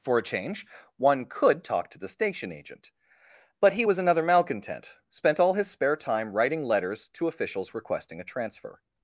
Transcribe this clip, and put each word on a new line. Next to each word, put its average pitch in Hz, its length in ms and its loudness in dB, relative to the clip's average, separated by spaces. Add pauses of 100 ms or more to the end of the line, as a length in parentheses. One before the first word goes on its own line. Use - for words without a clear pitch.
For 123 160 0
a 113 60 2
change, 117 420 -8 (320)
one 131 300 2
could 175 360 2
talk 92 280 -4
to - 80 -20
the 95 100 -10
station 185 420 -6
agent; - 400 -18 (680)
but 196 140 6
he 233 120 0
was 196 140 4
another 175 240 4
malcontent; 156 760 0 (120)
spent 156 320 2
all 185 120 4
his 202 160 -2
spare 143 280 0
time 110 340 -4
writing 135 320 0
letters 101 460 -2
to - 180 -4
officials 98 460 -6
requesting 85 480 -8
a - 80 -14
transfer. 107 520 -10 (220)